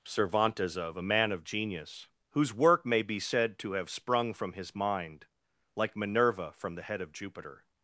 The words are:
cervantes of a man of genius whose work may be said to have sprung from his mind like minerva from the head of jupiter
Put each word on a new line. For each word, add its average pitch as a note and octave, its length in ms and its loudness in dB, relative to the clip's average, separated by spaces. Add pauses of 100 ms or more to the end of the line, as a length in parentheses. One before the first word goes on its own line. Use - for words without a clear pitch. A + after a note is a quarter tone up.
cervantes G2+ 720 2
of E2 200 -6
a F2+ 60 -6
man G#2+ 280 2
of F2 140 -4
genius G2+ 640 -6 (220)
whose C#3+ 240 0
work D#3+ 320 6
may A#2 160 4
be G#2 180 -4
said A#2 380 0
to G2 160 -6
have F2+ 160 -4
sprung A#2+ 440 0
from F#2 200 -6
his F#2 200 -10
mind F#2+ 520 -2 (500)
like G#2+ 200 -2
minerva G#2 580 2
from F2 220 -8
the E2+ 80 -10
head G#2 180 -6
of D#2 100 -8
jupiter F2 540 -14 (180)